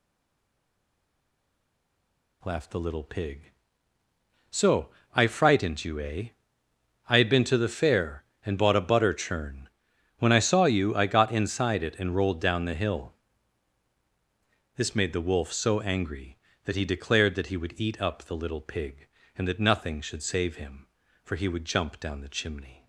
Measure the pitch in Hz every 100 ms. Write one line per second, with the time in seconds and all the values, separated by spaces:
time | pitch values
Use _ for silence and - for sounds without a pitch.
0 | _ _ _ _ _ _ _ _ _ _
1 | _ _ _ _ _ _ _ _ _ _
2 | _ _ _ _ 95 82 - 90 85 78
3 | 73 - 78 71 - _ _ _ _ _
4 | _ _ _ _ _ - 196 110 76 _
5 | _ - 117 - 151 143 92 78 85 76
6 | 71 78 117 _ _ _ _ _ _ _
7 | - 120 113 131 117 127 113 - 160 113
8 | 78 71 _ _ 104 101 104 101 90 117
9 | 110 80 - 85 73 67 67 _ _ _
10 | _ _ 117 117 - 185 170 104 101 107
11 | 101 110 110 113 101 - 123 104 80 -
12 | 92 90 98 85 90 87 85 80 104 85
13 | - _ _ _ _ _ _ _ _ _
14 | _ _ _ _ _ _ _ - 113 110
15 | 92 87 82 92 80 - 117 104 104 95
16 | 82 69 65 - _ _ - 98 95 90
17 | - 110 104 95 90 95 85 - 110 110
18 | 92 - - 82 82 80 - 87 71 71
19 | _ _ _ - 92 92 104 104 87 76
20 | - 80 - 92 90 80 71 67 _ _
21 | _ _ - 90 95 85 80 101 80 -
22 | 80 71 71 - 82 71 67 65